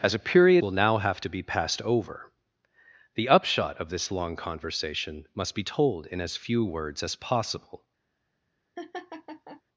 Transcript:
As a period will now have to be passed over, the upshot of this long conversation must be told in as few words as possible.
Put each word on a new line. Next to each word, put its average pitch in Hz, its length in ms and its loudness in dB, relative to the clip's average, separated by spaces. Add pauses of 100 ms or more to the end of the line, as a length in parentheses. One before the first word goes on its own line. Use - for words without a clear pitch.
As 101 120 4
a 107 40 -2
period 180 440 6
will 98 120 -2
now 107 240 6
have 98 240 0
to 95 80 -6
be 92 120 -6
passed - 420 -2
over, 110 500 -2 (800)
the 113 140 -2
upshot 117 500 4
of 85 120 -6
this 90 200 -4
long 87 240 -2
conversation 78 960 -8
must 95 220 -6
be 101 80 -4
told 95 460 0
in 90 120 -6
as 87 180 -4
few 117 280 0
words 78 380 -4
as 85 120 -6
possible. - 720 -6 (1900)